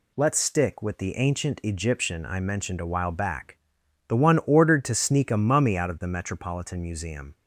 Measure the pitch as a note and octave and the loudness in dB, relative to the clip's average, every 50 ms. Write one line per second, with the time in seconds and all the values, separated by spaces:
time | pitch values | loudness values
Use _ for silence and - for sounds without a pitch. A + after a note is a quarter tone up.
0 | _ _ _ - C#3+ D#3 - - - - _ D#3+ C3+ G2 - - - G#2+ G2+ - | _ _ _ 0 0 0 2 0 -2 0 _ 2 2 2 0 -4 -6 -6 -6 -4
1 | G2 F#2+ - - B2+ C#3+ C#3 - - D3 B2+ - - G#2+ G2+ F2 F#2 A#2+ B2 - | -6 -4 -2 0 2 2 2 0 -2 -4 -4 -4 -4 -4 -4 0 0 0 0 0
2 | - - F2+ E2 D#2 - F#2 F#2+ F#2 G2 G2+ G2+ - - F#2 E2+ F2 E2+ E2+ F2+ | -2 -6 -6 -8 -8 -6 -4 -4 -2 -2 -2 -4 -4 -6 -6 -6 -4 -4 -2 -2
3 | F2+ F2 E2+ F2 G2+ F#2+ D#2 B1+ - - - _ _ _ _ _ _ _ _ _ | -2 -2 -2 -2 -4 -4 -4 -6 -10 -16 -20 _ _ _ _ _ _ _ _ _
4 | _ - A#2 A#2 C#3+ E3 E3 D#3+ - - C#3+ D#3 E3 D#3 D#3+ C#3+ - - A#2 - | _ -2 0 4 4 4 4 4 2 4 6 6 8 6 4 2 2 -2 -2 -2
5 | - - C#3 C#3 C3 - A#2 G#2 G#2+ A2+ C3+ D3 C#3+ A#2 G2 F2 F2 F2 F2 D#2+ | 0 2 2 2 2 2 0 2 4 4 4 4 4 2 2 0 -2 -4 -4 -6
6 | F2+ F2+ F2+ F2 E2+ - F2+ D#2+ - F2+ F2 F2+ F2 - F#2 F2 E2+ E2+ E2+ D#2 | -6 -4 -4 -6 -6 -8 -10 -10 -8 -8 -8 -8 -8 -8 -8 -8 -6 -6 -8 -8
7 | E2 E2 D#2 D2 C#2 C#2+ - _ _ | -8 -10 -10 -10 -14 -16 -18 _ _